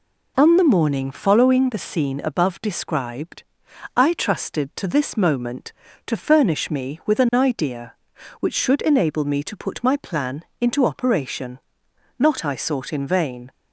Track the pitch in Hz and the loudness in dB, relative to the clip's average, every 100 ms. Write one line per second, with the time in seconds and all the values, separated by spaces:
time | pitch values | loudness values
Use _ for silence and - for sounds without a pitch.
0 | _ _ _ - 311 339 339 190 151 139 | _ _ _ 4 6 6 6 4 4 0
1 | 135 - 202 214 254 262 262 226 - 175 | -4 -2 2 4 6 4 2 -2 -6 -2
2 | 139 135 - 160 180 - 214 - - 151 | -2 -2 -4 0 0 0 -6 -6 -4 -4
3 | 123 120 165 - _ _ _ - - - | -4 -8 -12 -14 _ _ _ -20 -4 2
4 | 285 349 - 185 - - 139 - 185 277 | 2 2 -2 -2 -2 -4 -4 -6 -2 0
5 | 285 - 180 135 123 120 - _ - - | 0 0 2 0 -4 -10 -16 _ -20 -20
6 | - 208 - 311 220 151 - 143 131 156 | -8 -8 2 4 4 0 -2 -4 -4 -6
7 | - 214 247 247 262 - 139 120 120 _ | -2 2 2 2 0 0 -4 -4 -12 _
8 | _ _ - - - - - 269 320 285 | _ _ -20 -6 -4 -2 0 0 4 4
9 | 165 156 143 143 - - - - 247 285 | 2 0 -2 -2 -4 -6 -8 -2 -2 -2
10 | - 156 127 143 - _ 240 285 190 - | -4 -4 -4 -8 -12 _ -2 2 0 0
11 | 254 190 131 - 127 123 _ _ _ _ | 0 0 -2 -8 -10 -12 _ _ _ _
12 | _ _ 294 - 156 - - 139 - 147 | _ _ 0 2 -4 -6 -4 -4 -4 -6
13 | 139 185 147 123 123 _ _ | -2 0 -2 -6 -14 _ _